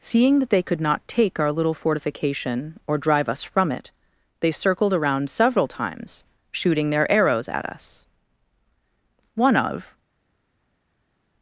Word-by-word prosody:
Seeing 260 +4 +4
that 265 -3 -1
they 195 -4 +3
could 175 -2 -3
not 150 -1 -1
take 220 -8 0
our 150 -1 +2
little 160 +1 -1
fortification 150 -2 -3
or 150 0 0
drive 145 -3 +1
us 120 +5 -3
from 190 -5 0
it, 125 - -8 0.5
they 165 - +1
circled 190 +5 +1
around 140 -5 0
several 235 - +3
times, - - -8 0.3
shooting 155 -4 0
their 150 0 +1
arrows - - +3
at - - -5
us. - - -10 1.3
One - - +4
of - - -2
155 Hz, 135 wpm, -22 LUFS, 150-190 Hz, 1.3 s, Seeing